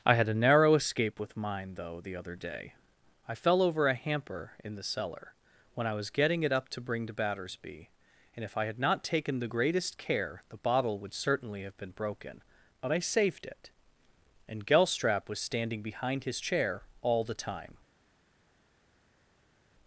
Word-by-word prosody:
I 125 - +8
had 115 -1 +4
a 110 - +1
narrow 145 +7 +8
escape 120 -8 +2
with 105 0 -8
mine, 100 -3 -5
though, 85 -1 -9
the 95 -2 -8
other 90 0 -9
day; 90 - -9 0.5
I 115 - -5
fell 175 +10 +4
over 160 -5 +4
a 135 - +5
hamper 150 +3 -5 0.2
in 105 - -8
the 100 -2 -11
cellar, - - -5 0.4
when 120 - -3
I 110 - -1
was 105 -1 -5
getting 155 +6 +3
it 150 -3 +1
up 130 0 +1
to 125 - -7
bring 115 -2 -3
to 110 - -10
Battersby, 100 -3 -6 0.4
and 115 - -8
if 105 - -9
I 110 - +1
had 110 +2 -7
not 185 +9 +2
taken 150 -5 -1
the 120 -1 -3
greatest 155 +11 0
care - - -3
the - - -14
bottle 120 -4 +1
would 100 0 -12
certainly 125 -8 -1
have 100 0 -12
been 100 -3 -11
broken, 105 +2 -8 0.4
but 130 - -1
I 170 - +1
saved 200 +1 +1
it." - - -15 0.8
And 110 -2 -10
Gelstrap 110 - +4
was 105 -1 -5
standing 115 -3 -3
behind 125 +5 -4
his 130 -2 -3
chair - - 0 0.2
all 115 -2 +2
the - - -6
time! - - -8
115 Hz, 180 wpm, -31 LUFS, 105-140 Hz, 0.8 s, I